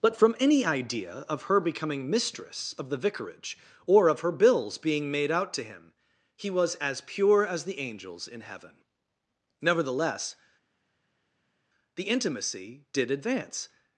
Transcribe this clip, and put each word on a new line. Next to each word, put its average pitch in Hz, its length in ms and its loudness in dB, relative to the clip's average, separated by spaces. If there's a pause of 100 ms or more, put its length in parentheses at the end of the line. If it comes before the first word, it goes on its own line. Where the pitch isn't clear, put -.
But 220 140 4
from 220 240 6
any 277 260 4
idea 120 640 -2
of 147 140 -2
her 196 160 4
becoming 151 500 -2
mistress - 680 -4
of 139 120 -10
the 139 80 -2
Vicarage, - 600 -6 (280)
or 185 240 8
of 151 120 2
her 170 100 0
bills 156 460 4
being 147 340 -2
made 147 180 0
out 185 240 -2
to 131 100 -6
him, 90 300 -16 (420)
he 202 140 -6
was 180 260 2
as 139 260 -6
pure 202 440 4
as 175 200 -6
the 165 140 -6
angels 95 480 -10
in 117 140 -14
heaven. 95 360 -18 (840)
Nevertheless, 143 760 0 (1600)
the 190 80 -6
intimacy 135 760 -4 (100)
did 127 200 0
advance. 190 580 -6 (280)